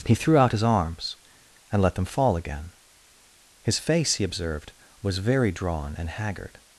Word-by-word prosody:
He 115 - +5
threw 160 +8 +4
out 130 -3 +6
his 110 -1 0
arms, 90 -7 0 0.6
and 105 - +2
let 90 -2 +2
them 95 -2 -2
fall 130 -1 +2
again. 80 +1 -8 0.9
His - - +1
face 155 -2 +2
he 105 - -2
observed 85 -4 -5 0.3
was 100 -2 -2
very 120 +1 +2
drawn 80 -5 -5
and 85 0 -7
haggard. 105 +1 -8
95 Hz, 170 wpm, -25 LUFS, 85-115 Hz, 0.9 s, out